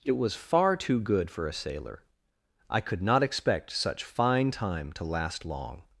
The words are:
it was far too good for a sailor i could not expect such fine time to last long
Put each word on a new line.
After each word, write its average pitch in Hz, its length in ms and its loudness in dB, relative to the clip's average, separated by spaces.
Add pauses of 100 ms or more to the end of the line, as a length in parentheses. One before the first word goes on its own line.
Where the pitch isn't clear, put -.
it 135 100 2
was 123 220 2
far 185 400 4
too 131 240 0
good 101 300 2
for 82 180 -4
a 73 60 -4
sailor 71 500 -8 (680)
i - 120 0
could 92 220 -4
not 120 180 4
expect 117 500 0
such - 320 -2
fine 127 460 2
time 87 440 -4
to - 100 -8
last 82 420 -4
long 67 380 -8 (160)